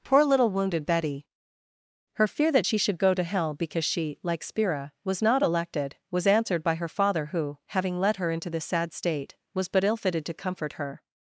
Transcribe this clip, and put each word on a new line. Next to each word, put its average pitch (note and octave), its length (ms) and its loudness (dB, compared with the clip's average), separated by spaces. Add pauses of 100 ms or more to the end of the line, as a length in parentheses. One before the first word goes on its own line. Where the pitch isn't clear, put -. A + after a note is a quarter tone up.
Poor C#4+ 200 4
little C4+ 260 4
wounded F#3 360 -2
Betty! D#3 400 -2 (880)
her G#3+ 120 4
fear D#4 240 0
that C4+ 160 4
she - 120 0
should F#3+ 200 0
go F#3+ 160 4
to F3+ 100 0
hell E3+ 300 -2
because D#3+ 320 -2
she, D#3 380 -4
like E3+ 200 -2
Spira, D3+ 500 -2 (100)
was F#3+ 180 -2
not A#3 220 4
elected, E3 540 -2 (140)
was F3+ 140 -2
answered G3+ 380 2
by E3 120 2
her E3 140 -4
father F#3+ 380 0
who, D3 400 -4
having F3+ 320 -2
led G3+ 180 0
her F3 140 -2
into E3 180 -4
this D#3+ 160 -4
sad E3+ 300 -2
state, D3+ 420 -4 (180)
was F#3 140 -2
but F#3+ 160 2
ill A3 140 0
fitted E3+ 300 -2
to E3 80 -6
comfort F3+ 400 -6
her. C#3+ 280 -8 (240)